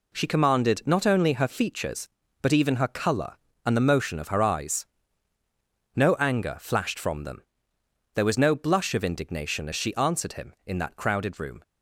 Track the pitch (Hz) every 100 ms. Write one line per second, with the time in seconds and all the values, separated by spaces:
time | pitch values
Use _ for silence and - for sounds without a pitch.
0 | _ - - 156 147 131 117 107 - 175
1 | 214 196 165 131 131 - 220 - 73 57
2 | - _ _ _ 131 151 143 123 131 -
3 | 180 120 69 - _ _ 120 117 131 139
4 | - 80 76 98 110 82 73 - - _
5 | _ _ _ _ _ _ _ _ _ -
6 | 147 175 143 123 90 69 - 113 - -
7 | - 76 73 - _ _ _ _ _ _
8 | _ - 107 110 147 151 151 190 - 107
9 | 92 82 - 82 73 - 76 - 117 113
10 | 143 170 92 - 67 _ - 92 80 -
11 | 113 101 101 - 73 57 _ _